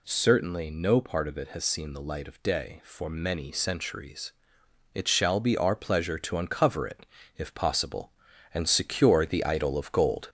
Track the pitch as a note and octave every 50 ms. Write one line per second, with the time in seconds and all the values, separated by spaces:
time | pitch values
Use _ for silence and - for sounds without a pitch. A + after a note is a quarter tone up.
0 | _ - - - - A#2+ A#2 - - F2+ F2 E2+ D#2+ D#2 D#2 D#2+ E2+ G2 A#2 B2+
1 | B2+ - - D#2+ D#2 D2+ C#2 D2 C#2+ - - E2+ - - - E2 D#2 D2+ C#2 C#2
2 | C#2+ D2 D2 D2 C#2 - - - _ G2+ F2+ D#2+ A#1+ - - - - - - -
3 | F2 D#2+ D#2+ D#2+ E2 F#2 F#2 D#2 C#2 C#2+ - - - F#2 F2+ E2+ - - - -
4 | C#2+ C2+ - - - - _ _ _ _ _ _ _ _ _ _ _ _ _ -
5 | - - - - G2+ F2 F#2 G#2 A2+ B2 A2+ - - F#2 G#2 - - - G2+ F2
6 | E2+ F2 E2 D#2+ - - - E2+ F2+ - - - D#3+ C#3 - D#2+ B1 G#1+ - -
7 | - _ - - - - _ - D#2 - _ - F#2 D#2 - - - C2 G#1 G1+
8 | G1+ - _ _ _ - - - - - - E2+ E2 - - - F2+ - - -
9 | C#3+ B2 F2+ D#2+ D#2+ D#2+ - D#2 - D2 D#2 D#2 D2 C#2+ C#2 C#2+ C#2+ - - F#2
10 | E2 C2 - - - -